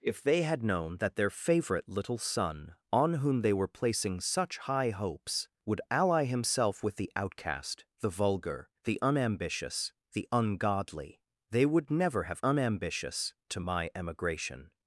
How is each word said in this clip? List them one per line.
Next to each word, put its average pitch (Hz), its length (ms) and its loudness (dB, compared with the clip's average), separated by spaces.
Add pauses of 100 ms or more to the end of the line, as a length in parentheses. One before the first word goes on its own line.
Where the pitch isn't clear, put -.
If - 220 -2
they 165 180 4
had 156 220 0
known 87 340 0
that 101 180 -2
their 101 140 2
favorite 165 580 2
little 101 300 -2
son, 80 560 -4 (180)
on 156 240 4
whom 135 280 2
they 107 100 6
were 95 140 2
placing 104 540 -2
such - 360 -2
high 135 320 0
hopes, 95 580 -4 (160)
would 107 180 -2 (100)
ally 160 340 4
himself 123 580 0
with 107 120 0
the - 200 -4
outcast, 85 680 -6 (160)
the 110 80 0
vulgar, 90 600 0 (140)
the 110 200 0
unambitious, 117 920 0 (200)
the - 180 -4
ungodly, 98 920 0 (300)
they 123 160 4
would 151 240 2
never 147 320 2
have 92 220 -6
unambitious 110 920 0 (160)
to 92 100 -6
my 87 380 -2
emigration. 82 760 -4 (160)